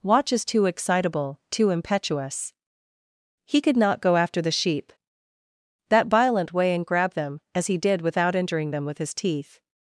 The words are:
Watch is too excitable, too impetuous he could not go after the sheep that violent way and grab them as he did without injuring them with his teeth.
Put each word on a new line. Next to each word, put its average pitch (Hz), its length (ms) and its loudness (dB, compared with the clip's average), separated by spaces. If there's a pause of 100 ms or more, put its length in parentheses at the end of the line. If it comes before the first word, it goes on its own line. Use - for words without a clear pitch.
Watch 226 280 2
is 233 140 0
too 214 200 2
excitable, 175 720 -2 (120)
too 214 180 2
impetuous 165 840 -4 (960)
he 294 100 4
could 294 180 2
not 208 220 2
go 180 160 2
after 170 280 0
the 165 80 -2
sheep - 420 -4 (960)
that 220 160 4
violent 220 480 2
way 180 220 2
and 170 100 -2
grab 180 300 0
them 147 240 -6 (160)
as 180 120 -2
he 185 100 0
did 190 240 0
without 175 340 0
injuring 160 360 -2
them 143 140 -4
with 147 120 -6
his 156 160 -6
teeth. 151 480 -4 (200)